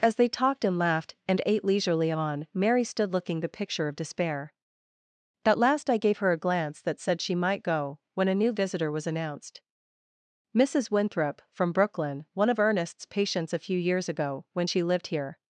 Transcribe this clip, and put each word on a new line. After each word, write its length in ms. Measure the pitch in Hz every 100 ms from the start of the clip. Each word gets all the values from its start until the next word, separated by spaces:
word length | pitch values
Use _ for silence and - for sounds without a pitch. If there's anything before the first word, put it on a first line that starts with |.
As 140 | 226
they 120 | 220 240
talked 380 | - 262 277
and 140 | 202 175
laughed 360 | 170 160 - - -
and 160 | 185
ate 180 | - 214
leisurely 480 | 196 202 190 165 160
on, 360 | 160 156 147 156
Mary 300 | 185 208 247
stood 300 | 233 - 208
looking 280 | 180 - 165
the 80 | 165
picture 380 | - 202 - 151
of 80 |
despair. 560 | 143 160 - 170 143 147 _ _ _ _ _ _ _ _ _
At 140 | 220 -
last 320 | 240 294 -
I 60 | 226
gave 200 | 208 208
her 140 | 196
a 80 | 165
glance 420 | 180 180 151 -
that 180 | - 151
said 220 | - 175
she 140 | -
might 260 | 180 180 202
go, 380 | - 160 143 143 _
when 120 | - 190
a 80 |
new 160 | 190 226
visitor 400 | 208 190 180 156
was 160 | 156 160
announced 540 | 160 160 143 - - _ _ _ _ _ _ _ _ _
Missus 380 | 220 269 294 226
Winthrop, 500 | 202 208 - 147 - _
from 220 | - 175
Brooklyn, 540 | 170 208 - 147 139 156
one 160 | 185 220
of 100 | 220
Ernest's 460 | 214 208 170 -
patients 480 | - 202 202 180 165
a 60 | 170
few 200 | - 180
years 300 | 175 180 180
ago, 360 | 156 143 135 -
when 160 | 180
she 180 | 170 190
lived 240 | 170 180 -
here. 320 | 160 139 160 _